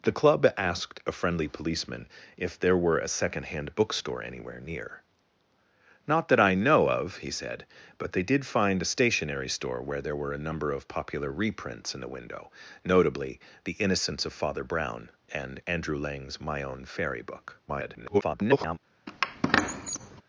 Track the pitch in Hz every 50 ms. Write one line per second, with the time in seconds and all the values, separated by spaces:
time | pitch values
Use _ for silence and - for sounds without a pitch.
0 | - 113 95 - - 147 156 151 135 123 - - 98 90 87 - - - - -
1 | _ - 87 - - 90 87 82 78 71 - - 76 82 82 78 - - 60 62
2 | 58 - - - - - - - 90 90 - - 92 90 92 90 87 85 80 73
3 | - 80 - - 101 87 - 76 69 - 90 78 73 73 - - 110 - - -
4 | - - 64 62 57 60 62 60 57 60 62 62 64 78 82 64 53 - - -
5 | _ _ _ _ _ _ _ _ _ _ _ _ _ _ _ _ _ _ _ _
6 | _ - 151 165 156 - 131 117 104 98 95 92 107 139 160 110 80 67 62 62
7 | 69 90 - - - 69 - - 71 60 60 60 - _ - - - - - _
8 | 82 85 - 98 90 95 131 143 135 - - 120 104 101 95 92 90 - - -
9 | 123 120 - - - 73 69 69 65 64 - - - 64 62 62 64 69 71 71
10 | 69 78 73 73 73 71 71 73 73 78 80 78 76 73 69 67 - - - 82
11 | 73 - - 76 73 69 69 80 107 110 95 - - 69 58 53 - - - 67
12 | 60 62 65 65 60 - - 50 50 - _ - - - - - _ 90 92 90
13 | 85 73 65 69 69 65 64 - - - - - _ 90 87 - 107 95 92 85
14 | - - 76 67 - 78 - - - 76 69 71 67 64 85 82 78 62 57 58
15 | 57 - _ _ _ _ - 73 65 67 65 - _ - 87 85 78 82 76 71
16 | 73 73 71 69 67 69 71 - 67 76 76 71 67 67 65 67 67 - - -
17 | 85 73 64 58 - - - - _ - - _ _ - 73 69 - - - 57
18 | 58 - - 101 - 90 73 - 101 110 139 - - 82 82 - _ _ _ _
19 | _ - - - - - - - - - - - - - - - - - - -
20 | - - - - _